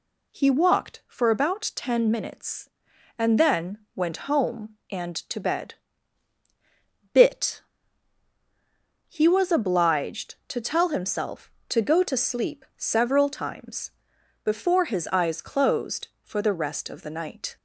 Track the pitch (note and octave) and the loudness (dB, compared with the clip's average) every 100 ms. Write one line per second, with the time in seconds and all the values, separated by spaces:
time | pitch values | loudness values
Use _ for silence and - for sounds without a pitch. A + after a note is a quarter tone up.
0 | _ _ _ - C#4 C4 F4+ E3 - - | _ _ _ 0 2 4 4 2 0 -20
1 | _ - A#3 A3 D4 G4+ - - C4 A#3 | _ 0 0 2 0 -2 -8 -8 -2 0
2 | A3+ A3+ D#3+ - - - - _ _ _ | 2 0 -4 -10 -12 -12 -16 _ _ _
3 | _ - A3+ A3 D#4+ F3 F3 G3+ _ - | _ -2 2 4 4 2 -4 -10 _ -4
4 | F3 E3 - D4 E3+ - G#3+ - _ F#3 | -4 -4 -2 0 0 -4 -12 -16 _ -8
5 | F3 F3 - - F3+ D3 - - _ _ | -6 -8 -8 -4 -2 -4 -6 -18 _ _
6 | _ _ _ _ _ _ _ _ _ _ | _ _ _ _ _ _ _ _ _ _
7 | _ C4 B3 - - - _ _ _ _ | _ 6 6 6 -8 -8 _ _ _ _
8 | _ _ _ _ _ _ _ _ _ _ | _ _ _ _ _ _ _ _ _ _
9 | _ - D#4+ F#4 F#4 D#4+ G3 F3+ E3+ D#3 | _ 2 4 6 4 2 2 4 4 2
10 | C3+ - - - _ A#3+ G#3+ E4 F4 A#3+ | -2 -8 -14 -18 _ -8 -2 0 2 0
11 | F3+ - C3 - - _ _ A#3 G#3 F4 | -4 -6 -6 -8 -16 _ _ -2 2 2
12 | F4+ C4 - A#3+ F#3+ C#3 - _ - A3+ | 2 -2 -4 -4 -4 -6 -20 _ -4 -2
13 | A#3+ C#4 C#4+ - C#3+ - - - - _ | 2 2 0 -2 -8 -8 -14 -12 -14 _
14 | _ _ _ _ - G#3+ - F4+ F4 F#3+ | _ _ _ _ -4 -2 0 0 0 -4
15 | D#3+ F3+ E3+ D#3+ - C#4 C4 D#3 - - | -2 0 0 -4 -4 0 2 0 -4 -10
16 | - _ _ G#3 G#3 F3 D3 D#3 - - | -12 _ _ -2 -2 -2 -4 -6 -10 -12
17 | D3+ D#3+ D#3 - - - | -10 -8 -8 -10 -14 -12